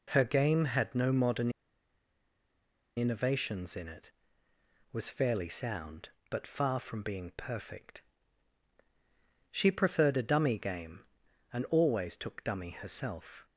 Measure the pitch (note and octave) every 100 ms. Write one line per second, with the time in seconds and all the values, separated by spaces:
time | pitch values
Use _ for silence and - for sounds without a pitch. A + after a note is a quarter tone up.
0 | - C#3+ B2 C#3 D3 D#3+ D3 B2 A2+ B2
1 | B2+ C3 B2 A#2 A#2+ - _ _ _ _
2 | _ _ _ _ _ _ _ _ _ -
3 | A#2+ A2 B2+ C3+ - G2 F2+ G2 E2 E2
4 | - _ _ _ _ _ _ _ _ A#2
5 | - - C3 A2 F2 - A#2+ G2 D#2+ D#2+
6 | - _ _ G#2+ - - C#3 B2+ - A2
7 | G#2 F#2+ F2 - - A2+ - - - -
8 | _ _ _ _ _ _ _ _ _ _
9 | _ _ _ _ _ - G3 F#3+ F#3 -
10 | D3 C3 A2+ D3+ D3+ G#2+ G2 F2+ E2 F2
11 | - _ _ _ _ A#2+ B2 D#3+ E3 A2
12 | F#2 - A2 - - F#2+ F2 - G2 -
13 | B2+ E2+ - - -